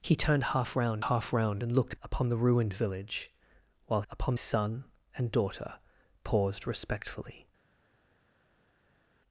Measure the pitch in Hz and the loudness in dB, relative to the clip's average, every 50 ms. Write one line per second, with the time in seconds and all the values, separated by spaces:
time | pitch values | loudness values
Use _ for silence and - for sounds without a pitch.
0 | - - 165 - - - 151 143 127 - - 135 117 - - 131 120 117 110 110 | 4 2 2 4 4 2 2 2 2 0 0 0 0 0 0 0 0 0 0 -2
1 | 107 - 123 120 - - - 117 113 107 101 101 120 117 120 127 - - - - | 0 0 0 0 0 0 0 2 2 2 0 -2 -2 2 2 2 2 0 -6 -12
2 | - - - - 127 120 120 113 120 123 120 120 113 107 92 98 120 101 95 95 | -6 -4 -2 0 0 0 0 2 4 4 4 4 2 0 0 -2 -2 -2 -2 -6
3 | 98 107 - - - - _ _ _ _ _ - _ _ _ _ _ - 113 104 | -8 -8 -8 -8 -8 -12 _ _ _ _ _ -20 _ _ _ _ _ -2 -2 -2
4 | 101 - - - - - 123 117 - - - 110 104 107 113 127 135 - _ _ | -2 -4 -4 -2 0 0 2 2 2 4 4 2 0 0 -4 -6 -10 -14 _ _
5 | _ _ - - 127 117 - 127 101 95 - - - - - - _ _ _ _ | _ _ -4 -4 -2 2 2 2 2 2 -2 -6 -10 -10 -12 -14 _ _ _ _
6 | _ _ _ _ _ - - 107 98 98 95 - - 120 107 - - - 127 - | _ _ _ _ _ 0 2 2 2 2 -2 -4 -6 -4 -4 -4 -2 -4 -6 -6
7 | - - - - - - - - - _ _ _ _ _ _ _ _ _ _ _ | -6 -10 -10 -10 -12 -14 -16 -18 -20 _ _ _ _ _ _ _ _ _ _ _
8 | _ _ _ _ _ _ _ _ _ _ _ _ _ _ _ _ _ _ _ _ | _ _ _ _ _ _ _ _ _ _ _ _ _ _ _ _ _ _ _ _
9 | _ _ _ _ _ _ | _ _ _ _ _ _